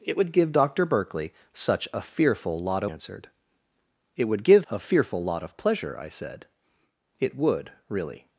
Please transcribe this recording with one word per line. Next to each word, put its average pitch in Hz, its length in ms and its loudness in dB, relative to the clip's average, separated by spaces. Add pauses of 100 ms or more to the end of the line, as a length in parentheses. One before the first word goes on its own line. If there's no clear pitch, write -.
"It 156 140 -2
would 185 160 0
give 165 220 2
Doctor 147 320 2
Berkeley 95 480 -2 (180)
such - 420 -2
a 107 80 -4
fearful 104 560 0
lot 92 280 -2
answered. 82 440 -10 (840)
"It 123 100 0
would 110 180 -2
give 190 260 8
a 104 100 -6
fearful 123 420 0
lot 85 220 -4
of - 140 -16
pleasure," 127 400 -4
I 76 100 -12
said. - 380 -14 (720)
"It 127 180 -2
would, 131 360 -2 (180)
really." 85 360 -6 (120)